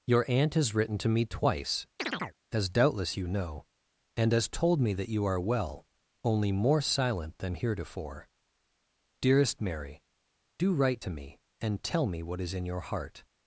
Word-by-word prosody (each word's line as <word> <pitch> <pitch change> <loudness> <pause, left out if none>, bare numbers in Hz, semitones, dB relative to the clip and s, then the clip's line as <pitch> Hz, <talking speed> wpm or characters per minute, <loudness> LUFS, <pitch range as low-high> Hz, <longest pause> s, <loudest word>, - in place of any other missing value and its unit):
Your 120 -1 +5
aunt 140 +5 +3
has 145 -9 +3
written 110 -1 +1
to 115 - +1
me 115 +1 +3
twice, 70 -9 0 0.7
as 105 -4 +1
doubtless 100 - +3
you 95 -2 -3
know, 85 -5 -4 0.5
and 115 0 +3
has 115 -1 +4
told 170 -3 +2
me 110 -5 +3
that 95 +3 -4
you 105 -2 0
are 95 -2 +1
well, 95 -8 -2 0.4
only 105 -3 +2
more 125 +11 +4
silent 120 - 0
than 90 -2 -4
heretofore. 110 +1 -5 0.9
Dearest 135 -2 +4
Mary, 75 -7 -6 0.5
do 185 +3 +2
write 130 -6 +2
to - - -6
me, 70 -4 -11 0.2
and 105 -3 -3
tell 165 -5 +1
me 85 -6 -4
what 90 +2 -6
is 90 0 -4
in 90 -1 -4
your 90 0 -4
heart. - - -7
105 Hz, 170 wpm, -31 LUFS, 90-125 Hz, 0.9 s, Your